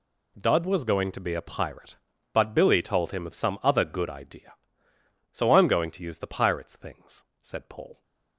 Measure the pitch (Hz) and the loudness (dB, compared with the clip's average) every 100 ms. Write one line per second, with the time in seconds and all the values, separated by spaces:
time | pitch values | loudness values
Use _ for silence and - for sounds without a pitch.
0 | _ _ _ - 113 156 175 190 113 98 | _ _ _ -2 2 2 2 -2 2 2
1 | 95 - 87 95 - - 85 65 - - | 2 -2 -4 -4 -6 -4 -4 -4 -18 -20
2 | _ _ _ 110 107 107 185 95 - 98 | _ _ _ 2 4 4 4 4 2 0
3 | 85 95 85 - 110 98 135 123 82 85 | 0 -4 -6 -2 -2 0 0 2 0 -2
4 | 85 71 69 - - - _ _ _ _ | -6 -6 -14 -20 -20 -20 _ _ _ _
5 | _ _ _ - 117 156 175 90 82 - | _ _ _ -2 4 6 6 2 0 -6
6 | 85 82 - - 110 78 - - 82 - | -10 -8 -10 0 0 0 -6 -14 -14 -16
7 | _ - _ _ - 80 _ - - - | _ -20 _ _ -10 -10 _ -16 -16 -18
8 | _ _ _ | _ _ _